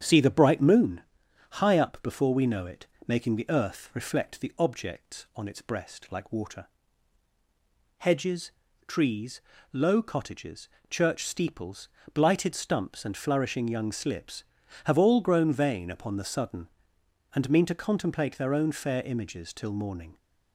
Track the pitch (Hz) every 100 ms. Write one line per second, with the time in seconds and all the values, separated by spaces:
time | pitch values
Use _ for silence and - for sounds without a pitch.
0 | - 160 131 - 135 - 139 220 147 85
1 | _ _ _ _ _ - 208 180 135 -
2 | 117 - 135 127 127 104 87 - - _
3 | - 120 120 110 117 160 98 - - 120
4 | - 147 - - - - 165 117 92 -
5 | _ - - - 104 - - 107 - -
6 | - 95 - 113 107 - 85 _ _ _
7 | _ _ _ _ _ _ _ _ _ _
8 | 180 160 185 175 - _ _ _ - -
9 | 143 104 120 - _ - _ 127 160 214
10 | 220 139 - - 85 82 - _ _ -
11 | 165 - - - 165 - 90 101 - _
12 | - - 160 190 185 - - 147 92 -
13 | 104 98 - 139 127 135 117 113 107 -
14 | 151 98 - - _ _ _ - - 147
15 | 202 240 190 170 160 127 143 104 87 90
16 | 117 101 98 - 120 90 85 _ _ _
17 | _ _ _ 139 123 156 175 175 - 208
18 | 175 151 139 - 135 147 156 143 143 127
19 | 127 120 95 90 85 - 110 101 101 90
20 | 82 - _ _ _